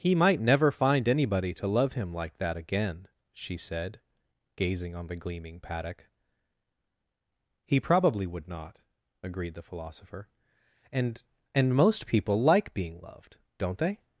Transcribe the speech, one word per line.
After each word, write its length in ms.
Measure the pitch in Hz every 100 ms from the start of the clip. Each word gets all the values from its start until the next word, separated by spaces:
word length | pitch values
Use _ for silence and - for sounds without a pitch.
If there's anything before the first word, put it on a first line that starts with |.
"He 140 | 180
might 260 | 175 180 175
never 300 | 113 139 151
find 360 | - 135 139 117
anybody 460 | 143 127 95 92
to 140 | 87 101
love 260 | 107 135
him 180 | 127 92
like 260 | 85 82 _
that 200 | 87 82
again," 500 | 80 98 107 85 95 _ _
she 240 | - -
said, 440 | 87 - 82 90 110 _ _ _ _ _
gazing 400 | - 90 92 87
on 100 | 85
the 100 | 85
gleaming 440 | 87 87 85 82 82
paddock. 480 | - 82 82 90 _ _ _ _ _ _ _ _ _ _ _ _ _ _ _ _
"He 140 | _ 139
probably 460 | - 180 175 107
would 220 | 92 85 80
not," 340 | 85 78 - _ _ _ _
agreed 320 | 95 90 87
the 80 | 82
philosopher. 680 | - 87 80 - - 92 104 _ _ _ _ _ _
"And 300 | 131 123 113 _ _ _
and 220 | 139 131
most 320 | 127 185 214 -
people 340 | 110 - 101
like 320 | 135 190 -
being 260 | - 85 82
loved, 380 | 85 - _ _ _ _
don't 180 | 92 92
they?" 240 | 170 208 _ _